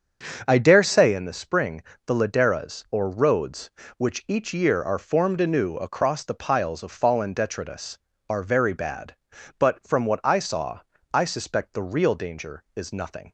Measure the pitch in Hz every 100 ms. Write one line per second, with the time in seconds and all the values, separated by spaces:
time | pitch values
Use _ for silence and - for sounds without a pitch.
0 | _ _ - - - 131 120 190 196 -
1 | 139 95 90 - - 180 117 80 - -
2 | - 123 107 123 123 92 85 - - 107
3 | 95 98 147 101 69 - - _ - -
4 | 120 - - 214 - 175 170 92 69 98
5 | - 156 185 180 170 156 92 80 92 -
6 | 131 151 - 113 - 135 85 82 - -
7 | 120 120 101 95 110 - 82 - - -
8 | _ _ _ 107 95 123 117 87 80 64
9 | - _ _ - - _ 135 - _ 139
10 | 113 107 131 190 - 85 69 55 _ _
11 | _ 131 170 - - 110 - 110 92 131
12 | 175 85 90 80 80 73 _ - 87 98
13 | 85 - -